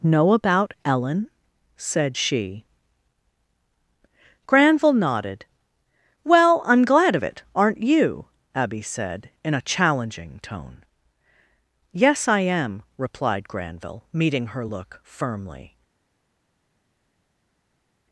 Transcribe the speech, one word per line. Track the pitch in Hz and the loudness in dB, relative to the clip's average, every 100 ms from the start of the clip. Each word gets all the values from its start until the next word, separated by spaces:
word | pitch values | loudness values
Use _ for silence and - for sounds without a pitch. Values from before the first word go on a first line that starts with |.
"Know | 165 156 170 | 4 4 4
about | 220 202 180 208 - | 2 2 0 -2 -6
Ellen?" | 143 131 127 170 220 _ _ _ _ _ | -2 -2 -2 -4 -6 _ _ _ _ _
said | - 165 143 | -6 -2 -2
she. | 127 - 131 95 101 _ _ _ _ _ _ _ _ _ _ _ _ _ _ _ _ _ _ - | -4 -4 -4 -4 -12 _ _ _ _ _ _ _ _ _ _ _ _ _ _ _ _ _ _ 2
Granville | 269 294 311 302 | 4 6 6 4
nodded. | 247 160 113 101 98 - _ _ _ _ _ _ _ | 4 2 0 -4 -12 -16 _ _ _ _ _ _ _
"Well, | 294 339 339 339 | 4 4 6 2
I'm | - 247 | 4 2
glad | 247 285 359 | 6 4 4
of | 175 | 0
it, | 80 - _ | -4 -8 _
aren't | 180 208 - | 0 0 0
you?" | 226 320 170 80 - _ _ | 0 2 2 -2 -14 _ _
Abby | 131 117 110 | -4 -4 -6
said, | 107 - 95 90 - _ | -10 -6 -6 -6 -12 _
in | 156 | -4
a | 139 | -4
challenging | - - 175 139 113 95 85 67 | -4 0 2 2 -4 -10 -16 -18
tone. | - 101 65 62 _ _ _ _ _ _ _ _ _ _ _ | -14 -12 -12 -18 _ _ _ _ _ _ _ _ _ _ _
"Yes, | 175 233 190 - | 2 2 2 0
I | 208 | 0
am," | 185 175 127 98 - - | 2 -2 -4 -8 -14 -10
replied | 131 - 131 101 101 | -10 -4 -4 -4 -6
Granville, | 101 87 85 87 82 _ | -10 -10 -12 -14 -16 _
meeting | 160 160 135 117 | -2 -2 -2 -6
her | 127 | -8
look | 113 101 92 - | -8 -10 -12 -20
firmly. | _ - 131 107 95 67 - _ _ _ _ _ _ _ _ _ _ _ _ _ _ _ _ _ _ _ _ _ _ _ _ | _ -8 -6 -6 -10 -16 -20 _ _ _ _ _ _ _ _ _ _ _ _ _ _ _ _ _ _ _ _ _ _ _ _